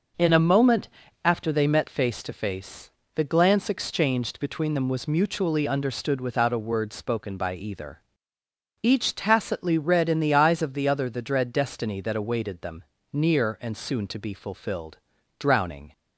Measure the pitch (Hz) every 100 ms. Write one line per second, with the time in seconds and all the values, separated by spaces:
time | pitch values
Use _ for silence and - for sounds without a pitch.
0 | _ - 170 165 165 196 247 226 - _
1 | - _ 175 175 165 151 147 151 - -
2 | 123 - - - 104 95 - - - _
3 | _ - 147 165 180 202 - 190 - -
4 | 143 127 120 - 143 - 156 147 131 131
5 | - 156 202 - 175 156 139 139 139 -
6 | - 135 127 123 120 117 110 113 107 -
7 | - 113 104 95 92 90 104 98 73 71
8 | _ _ _ _ _ _ _ _ 233 254
9 | - - 208 220 - - 175 165 147 175
10 | 165 160 156 143 156 170 151 135 139 139
11 | 127 120 120 135 123 143 139 - 113 98
12 | 101 110 107 117 107 87 90 80 - _
13 | _ 143 160 151 110 107 117 110 - 127
14 | 101 110 107 95 107 92 - 92 80 -
15 | _ _ _ _ 143 123 87 71 73 _
16 | _